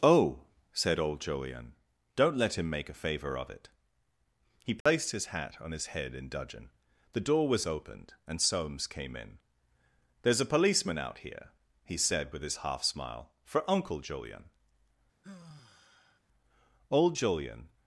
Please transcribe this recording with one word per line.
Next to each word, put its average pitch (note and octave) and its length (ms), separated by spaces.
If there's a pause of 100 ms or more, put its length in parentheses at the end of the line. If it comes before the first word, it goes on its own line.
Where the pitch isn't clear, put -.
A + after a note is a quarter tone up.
"Oh!" A#2 440 (260)
said E2+ 240
old D2+ 240
Jolyon, C2 540 (400)
"don't D3 220
let A2+ 200
him E2+ 100
make D2+ 220
a - 140
favour C#2+ 340
of C2 140
it!" - 180 (920)
He A#2+ 100
placed D3+ 380
his G#2 160
hat D2+ 340
on D#2+ 120
his D#2 140
head C2 280
in C2 120
dudgeon. B1+ 440 (420)
The A2+ 80
door D3+ 260
was A#2 200
opened G#1 480 (100)
and D#2+ 160
Soames D#2 460
came C2+ 280
in. G#1 220 (880)
"There's A#2+ 180
a C3 120
policeman D#3+ 440
out C2+ 220
here," - 320 (340)
he F2 120
said D2+ 360
with E2 80
his D2 160
half C#2 260
smile, B1 480 (120)
"for - 260
Uncle F#3 320
Jolyon." A#1 480 (2500)
Old D#3+ 280
Jolyon C#2+ 520 (180)